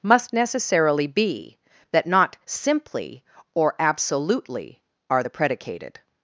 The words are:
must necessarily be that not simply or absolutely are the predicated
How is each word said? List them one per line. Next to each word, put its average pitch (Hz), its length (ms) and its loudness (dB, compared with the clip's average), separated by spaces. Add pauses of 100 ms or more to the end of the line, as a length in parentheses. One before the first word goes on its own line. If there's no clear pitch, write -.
must 233 320 2
necessarily 165 720 2
be 147 500 -2 (340)
that - 160 2
not 180 400 2
simply 131 800 -4 (300)
or 156 260 2
absolutely 151 1000 -2 (280)
are 131 140 2
the 117 100 -6
predicated 123 680 -4 (240)